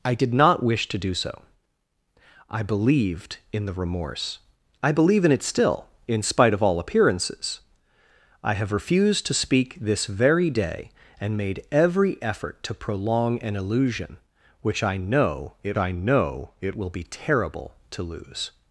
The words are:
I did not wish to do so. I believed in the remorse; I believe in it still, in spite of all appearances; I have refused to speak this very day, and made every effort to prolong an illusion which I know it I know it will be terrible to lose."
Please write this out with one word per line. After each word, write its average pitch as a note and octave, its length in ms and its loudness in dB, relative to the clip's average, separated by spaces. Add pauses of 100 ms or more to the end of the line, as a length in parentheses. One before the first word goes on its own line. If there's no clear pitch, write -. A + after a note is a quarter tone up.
I B2 120 0
did A#2+ 180 0
not D3 300 4
wish A#2 260 0
to - 80 -6
do F#2+ 160 -4
so. - 300 -8 (1040)
I A2 140 -4
believed G#2 760 0 (160)
in G#2 120 -2
the F#2+ 80 -6
remorse; F2 640 -6 (420)
I C#3+ 100 2
believe E3+ 320 4
in E3 80 6
it C3 120 2
still, - 440 0 (200)
in A2 160 0
spite A#2 300 4
of G#2 100 0
all F2+ 160 2
appearances; - 840 0 (800)
I G#2 120 0
have G2 160 -4
refused F#3+ 560 2
to C#3+ 60 -4
speak - 460 0
this G#2 260 -2
very D3 440 2
day, G#2 420 -4 (280)
and G#2 160 -2
made G2 360 -4
every F3 500 2
effort - 420 -6
to A2 100 -8
prolong A2+ 680 0
an G#2 160 -4
illusion G2+ 640 -2 (440)
which G#2+ 220 0
I G2 140 0
know F#2 680 0
it G2+ 140 -2
I F#2 140 0
know F2 680 0
it F#2+ 140 -4
will G2+ 140 -6
be F2 140 -8
terrible F#2 720 -4 (160)
to - 120 -8
lose." - 480 -10 (200)